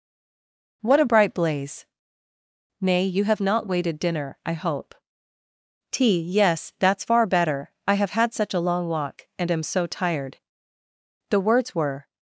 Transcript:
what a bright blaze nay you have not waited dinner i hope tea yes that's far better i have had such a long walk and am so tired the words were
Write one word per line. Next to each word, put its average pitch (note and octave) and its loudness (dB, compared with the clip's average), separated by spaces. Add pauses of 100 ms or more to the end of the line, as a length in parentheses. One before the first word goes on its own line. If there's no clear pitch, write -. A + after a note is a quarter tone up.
(840)
what C4 4
a D4+ 4
bright A3 4
blaze D3+ -2 (920)
nay F#3 2
you F#3+ 0
have G#3 0
not G3+ 0
waited F3 -2
dinner D#3 -4
i E3 -4
hope D#3+ -6 (960)
tea G#3 2
yes F3+ 0
that's F#3+ 2
far A#3 2
better E3+ 0 (160)
i G3+ 2
have G3+ 0
had A3+ 0
such G#3 -4
a F#3 -2
long F3 -2
walk D#3 -6 (120)
and F3 -2
am D#3+ 0
so F3 -2
tired D#3 -4 (920)
the G3+ 4
words A3+ 0
were C#3+ -2 (160)